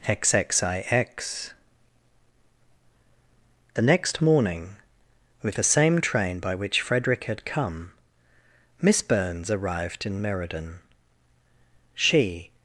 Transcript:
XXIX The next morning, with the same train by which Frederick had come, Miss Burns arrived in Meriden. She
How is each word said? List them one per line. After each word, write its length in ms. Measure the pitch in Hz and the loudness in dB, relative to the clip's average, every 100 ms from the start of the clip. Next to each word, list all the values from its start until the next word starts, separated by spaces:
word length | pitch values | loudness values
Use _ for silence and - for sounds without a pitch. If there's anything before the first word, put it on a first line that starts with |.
XXIX 1500 | - 104 - 107 90 - 90 90 - 123 120 - - - - - _ _ _ _ _ _ _ _ _ _ _ _ _ _ _ _ _ _ _ _ _ | -2 0 2 2 2 -2 0 -4 0 0 0 -8 -10 -10 -12 -18 _ _ _ _ _ _ _ _ _ _ _ _ _ _ _ _ _ _ _ _ _
The 60 | - | 0
next 360 | 117 180 - - | 4 4 0 2
morning, 500 | 160 156 101 85 85 101 _ _ _ _ _ _ | 4 6 4 -2 -10 -16 _ _ _ _ _ _
with 140 | 110 | -4
the 100 | - | -2
same 360 | 104 147 156 170 | 2 4 4 4
train 380 | - 113 95 90 | 0 0 0 -2
by 160 | 92 | -4
which 280 | 92 101 - | -4 -2 -4
Frederick 420 | - 123 123 123 | 0 0 0 -2
had 200 | - 107 | -2 -8
come, 460 | - - 113 82 87 _ _ _ _ _ _ _ _ _ | -6 -4 -4 -6 -12 _ _ _ _ _ _ _ _ _
Miss 220 | 185 214 | 2 2
Burns 480 | - 110 92 85 90 | 2 0 2 -4 -2
arrived 560 | 104 95 85 87 - 107 | -2 0 -2 -4 -6 -6
in 160 | 98 | -2
Meriden. 600 | 104 95 87 80 80 85 _ _ _ _ _ _ _ _ _ _ _ | -2 -4 -4 -6 -8 -14 _ _ _ _ _ _ _ _ _ _ _
She 560 | - - 165 104 85 - _ | -2 2 4 2 -4 -16 _